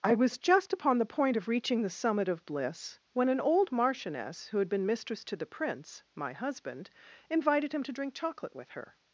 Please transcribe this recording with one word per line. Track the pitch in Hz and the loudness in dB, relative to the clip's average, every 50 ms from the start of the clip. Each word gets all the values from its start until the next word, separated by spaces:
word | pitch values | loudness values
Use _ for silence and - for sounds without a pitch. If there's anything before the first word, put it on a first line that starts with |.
| - | 6
I | 196 233 | 4 6
was | 214 254 240 - - | 6 4 2 2 0
just | - 339 359 392 - - - | 4 4 4 4 4 0 -4
upon | - - 294 254 | 0 2 2 4
the | 240 226 | 4 2
point | 220 - - 277 262 240 | 0 0 2 2 2 2
of | 214 180 | 0 0
reaching | 226 233 240 - - 254 226 226 | 0 -2 0 0 0 0 0 0
the | 185 | -2
summit | - - - 233 214 208 196 | -4 0 0 0 2 2 0
of | 190 175 160 _ | 0 -2 -4 _
bliss, | - 147 143 135 123 165 - - - - _ _ _ | -6 -4 -2 -2 -2 -4 -6 -14 -16 -16 _ _ _
when | _ 247 247 262 | _ 0 2 2
an | 262 269 | 2 2
old | - 277 320 381 403 381 | 2 4 4 4 4 2
marchioness | 254 240 233 262 262 - - 180 151 127 101 123 165 - - - | 2 2 2 2 0 -2 -6 -6 -4 -4 -6 -6 -8 -12 -12 -4
who | - | 0
had | 208 196 175 | 0 0 2
been | 202 196 190 | 0 0 2
mistress | 196 226 226 - - 226 - - | 0 0 -2 -4 -8 -10 -8 -8
to | - 214 | -10 -8
the | 160 156 | -8 -8
Prince, | - - - 311 262 139 127 151 - - - _ _ _ | -10 -6 -6 -4 -4 -4 -6 -10 -16 -20 -20 _ _ _
my | 156 147 127 | -8 -6 -6
husband, | 135 151 226 277 269 - _ 135 123 131 180 - _ - - - - - _ _ | -6 -6 -6 -6 -6 -6 _ -10 -10 -10 -14 -16 _ -20 -20 -20 -20 -20 _ _
invited | 320 330 269 302 294 294 294 285 - | 0 2 4 4 4 4 2 2 -2
him | 302 262 | -4 -4
to | - | -4
drink | 247 269 277 277 - | -6 -6 -6 -6 -6
chocolate | - - 330 311 - - - - | -4 -4 -4 -4 -6 -10 -10 -10
with | 127 123 _ | -12 -14 _
her. | - 131 113 - _ _ _ _ | -12 -12 -12 -12 _ _ _ _